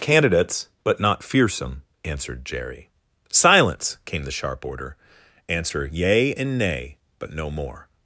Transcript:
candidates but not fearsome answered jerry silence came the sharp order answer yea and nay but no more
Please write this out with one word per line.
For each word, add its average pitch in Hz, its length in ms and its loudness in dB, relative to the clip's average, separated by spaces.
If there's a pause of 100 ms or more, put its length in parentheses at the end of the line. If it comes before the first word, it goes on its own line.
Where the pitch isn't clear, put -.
candidates 135 640 2 (160)
but 110 160 0
not 101 240 2
fearsome 67 600 0 (200)
answered 67 400 -8
jerry 62 460 -10 (400)
silence 175 760 4
came 80 200 -8
the 67 80 -8
sharp 67 340 -8
order 65 320 -10 (500)
answer 82 440 -4
yea 101 420 2
and 131 240 -4
nay 73 400 -4 (220)
but - 120 -10
no 78 200 -6
more 73 360 -8 (180)